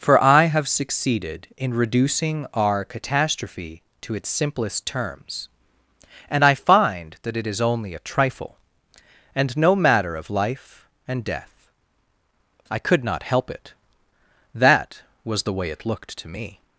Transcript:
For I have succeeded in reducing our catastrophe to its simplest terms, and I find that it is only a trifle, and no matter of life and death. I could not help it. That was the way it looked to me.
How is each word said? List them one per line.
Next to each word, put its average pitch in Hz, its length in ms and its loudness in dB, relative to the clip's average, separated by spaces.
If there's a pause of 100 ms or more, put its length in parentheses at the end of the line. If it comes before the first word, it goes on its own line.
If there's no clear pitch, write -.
For 139 180 6
I 143 260 6
have 156 220 0
succeeded 101 800 -4 (100)
in 127 180 -4
reducing 131 800 0
our 104 280 0
catastrophe 127 1000 -6 (180)
to 113 140 -6
its 98 140 -8
simplest - 580 -4
terms, - 640 -10 (800)
and 143 160 2
I 139 100 6
find 101 680 2
that 113 120 -6
it 113 100 -4
is 101 140 -4
only 117 340 0
a 80 60 -12
trifle, - 560 -2 (800)
and 135 220 -2
no 165 180 4
matter 110 400 2
of 80 140 -10
life 104 580 -4 (180)
and 127 160 -4
death. 87 280 -8 (1200)
I 110 80 -4
could 151 240 2
not 98 200 -4
help - 260 0
it. - 240 -14 (840)
That 127 460 4 (240)
was 107 180 -4
the 107 80 -2
way 92 180 -4
it 76 160 -10
looked - 340 -6
to 82 100 -16
me. 107 320 -12 (160)